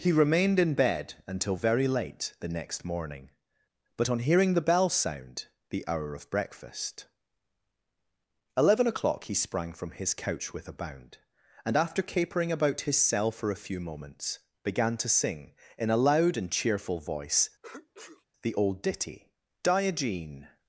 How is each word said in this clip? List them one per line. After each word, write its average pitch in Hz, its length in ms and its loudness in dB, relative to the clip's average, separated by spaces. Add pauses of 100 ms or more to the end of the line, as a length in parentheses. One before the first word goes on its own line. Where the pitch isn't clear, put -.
He 180 100 4
remained 165 460 4
in 170 160 4
bed 120 400 2 (140)
until 95 280 0
very 117 360 2
late 113 500 -2
the 87 80 -6
next 82 380 -4
morning; 76 460 -6 (680)
but 117 120 0
on 120 120 0
hearing 180 320 4
the 170 80 4
bell 175 280 4
sound 65 580 -4 (240)
the 98 180 -4
hour 76 260 -4
of - 160 -14
breakfast, - 760 -6 (1500)
eleven 208 300 6
o'clock, - 380 0
he 104 100 -6
sprang 85 380 -4
from 85 180 -8
his - 240 -4
couch - 380 -4
with 82 160 -10
a 82 40 -12
bound, 69 460 -12 (460)
and 113 100 0
after 165 260 2
capering 170 520 -2
about 151 340 0
his 139 100 2
cell 110 360 2
for 104 180 -2
a 95 120 -6
few 90 180 -6
moments, 73 580 -10 (240)
began 113 360 0
to 120 100 -4
sing, 78 440 -2 (240)
in 110 140 0
a 113 60 6
loud 147 400 4
and 92 160 -4
cheerful 98 480 0
voice, 76 500 -2 (920)
the 117 140 -2
old 98 280 0
ditty: - 480 -6 (320)
"Diogene! 127 840 0 (200)